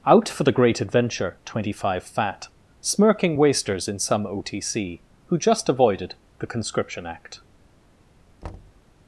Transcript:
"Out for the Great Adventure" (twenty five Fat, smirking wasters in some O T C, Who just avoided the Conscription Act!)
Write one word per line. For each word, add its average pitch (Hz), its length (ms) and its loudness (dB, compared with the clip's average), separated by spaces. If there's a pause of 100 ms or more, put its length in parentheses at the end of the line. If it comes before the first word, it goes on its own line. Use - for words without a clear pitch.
"Out 185 240 6
for - 160 -6
the 135 80 6
Great 117 300 4
Adventure" 113 640 -2
(twenty 104 260 -4
five 92 320 -4
Fat, - 440 -4 (320)
smirking 196 580 2
wasters 131 500 2
in 101 120 -6
some 107 280 -2
O 98 140 -8
T - 220 -10
C, 92 420 -6 (220)
Who 175 100 0
just 220 320 0
avoided 107 460 2 (240)
the - 80 -6
Conscription 104 600 -6
Act!) - 340 -16 (1700)